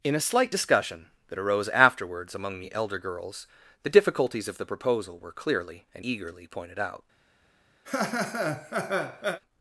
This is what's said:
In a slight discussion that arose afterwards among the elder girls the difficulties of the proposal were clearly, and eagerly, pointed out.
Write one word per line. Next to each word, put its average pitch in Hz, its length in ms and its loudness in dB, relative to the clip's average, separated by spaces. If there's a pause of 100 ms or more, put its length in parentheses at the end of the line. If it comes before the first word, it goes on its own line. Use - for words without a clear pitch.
In 143 120 2
a 151 60 0
slight 254 300 2
discussion 98 580 0 (200)
that 92 100 -8
arose 101 300 0
afterwards 92 680 4
among 95 280 -8
the 92 100 -14
elder 104 260 -4
girls 92 500 -10 (340)
the - 80 -4
difficulties 139 580 6
of 101 80 -8
the 101 100 -6
proposal 101 540 -2
were 87 140 -16
clearly, 90 600 -4
and - 120 -14
eagerly, 90 440 -8
pointed 87 320 -12
out. 98 240 -6 (2500)